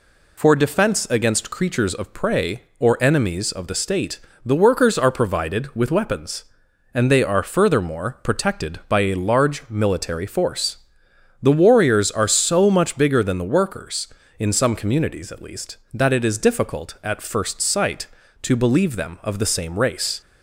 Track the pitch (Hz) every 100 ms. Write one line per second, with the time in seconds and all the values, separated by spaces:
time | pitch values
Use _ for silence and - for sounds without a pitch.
0 | _ _ _ - 151 147 143 - 214 202
1 | - 120 113 110 - - 180 - 98 -
2 | 98 - 208 175 87 107 _ _ 120 117
3 | 127 156 104 85 107 - 87 92 - 190
4 | 104 - - _ 117 147 214 254 240 -
5 | 131 - 110 90 80 98 139 113 123 180
6 | 226 90 73 - - _ _ _ _ 123
7 | 127 135 104 98 - - 208 135 85 80
8 | 101 - - 110 196 196 80 85 - 104
9 | 98 92 92 123 147 147 - 107 104 87
10 | - 82 98 - 175 78 - - _ _
11 | _ _ _ _ 127 151 190 247 151 107
12 | 101 - 107 - - 175 202 190 170 -
13 | 147 135 98 92 90 160 190 - - -
14 | - - _ _ 104 101 127 110 104 139
15 | 127 76 - - - 92 - - _ 113
16 | 131 127 117 107 233 233 120 78 82 -
17 | 107 104 - 110 95 - - 202 151 78
18 | - - _ _ - 123 120 139 190 104
19 | 80 85 110 101 107 - 82 90 123 -
20 | - - _ _